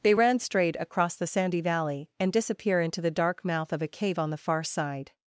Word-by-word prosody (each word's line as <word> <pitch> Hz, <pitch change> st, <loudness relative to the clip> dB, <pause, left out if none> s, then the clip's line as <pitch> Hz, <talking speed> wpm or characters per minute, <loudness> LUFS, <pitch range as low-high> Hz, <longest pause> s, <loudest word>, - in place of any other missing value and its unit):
They 210 Hz, -1 st, +7 dB
ran 240 Hz, +3 st, +5 dB
straight 175 Hz, -7 st, +1 dB
across 175 Hz, -2 st, 0 dB
the 175 Hz, -, -3 dB
sandy 180 Hz, +1 st, 0 dB
valley 160 Hz, -4 st, -2 dB
and 185 Hz, 0 st, +2 dB
disappear 215 Hz, -5 st, +1 dB
into 165 Hz, +2 st, -2 dB
the 170 Hz, -, +2 dB
dark 170 Hz, +3 st, 0 dB
mouth 165 Hz, -2 st, -2 dB
of 160 Hz, -, -3 dB
a 160 Hz, -, -1 dB
cave 185 Hz, +1 st, -2 dB
on 155 Hz, -1 st, -1 dB
the 155 Hz, -, -4 dB
far 160 Hz, 0 st, -1 dB
side. 145 Hz, -4 st, -4 dB
170 Hz, 225 wpm, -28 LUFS, 160-190 Hz, -, They